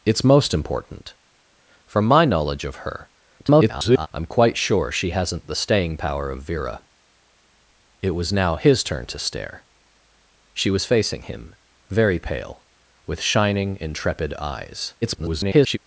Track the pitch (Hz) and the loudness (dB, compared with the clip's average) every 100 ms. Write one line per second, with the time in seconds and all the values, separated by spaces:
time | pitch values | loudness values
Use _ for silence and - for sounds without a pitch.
0 | - 110 131 143 - 82 - 64 - - | 0 2 6 6 4 -2 -2 -6 -8 -18
1 | - - _ _ _ _ _ _ _ 110 | -18 -20 _ _ _ _ _ _ _ 2
2 | 107 147 160 85 73 73 73 - - - | 6 6 6 2 0 -4 -8 -8 -12 -12
3 | - _ _ _ - 151 - 69 85 127 | -18 _ _ _ 4 6 6 0 2 2
4 | 76 - 80 - 117 - - 101 64 - | 2 -8 -2 2 2 2 0 0 0 -4
5 | 92 92 90 85 - 78 - 107 85 80 | -2 -2 -4 -6 -8 -8 0 0 0 -4
6 | 80 71 69 67 71 82 64 52 _ _ | -4 -4 -4 -8 -6 -6 -6 -10 _ _
7 | _ _ _ _ _ _ _ _ _ _ | _ _ _ _ _ _ _ _ _ _
8 | 95 85 85 101 90 78 151 131 - 69 | -4 -2 -2 0 0 4 4 4 0 -6
9 | 58 - - - 50 - _ _ _ _ | -8 -8 -8 -8 -12 -14 _ _ _ _
10 | _ _ _ _ _ - 101 95 - 117 | _ _ _ _ _ -4 0 0 2 2
11 | 101 - - - - - _ _ _ 98 | 2 -6 -10 -14 -14 -20 _ _ _ 2
12 | 107 87 - 69 52 - _ _ _ _ | 2 2 -4 -8 -8 -16 _ _ _ _
13 | - 82 - 113 104 101 98 98 80 78 | -10 -6 0 2 2 0 -2 -6 -8 -4
14 | - 78 78 - 73 - - - - - | -4 -4 -6 -6 -8 -8 -12 -12 -12 -6
15 | 113 - 82 80 95 147 131 104 | -6 -4 -4 -2 2 2 2 -2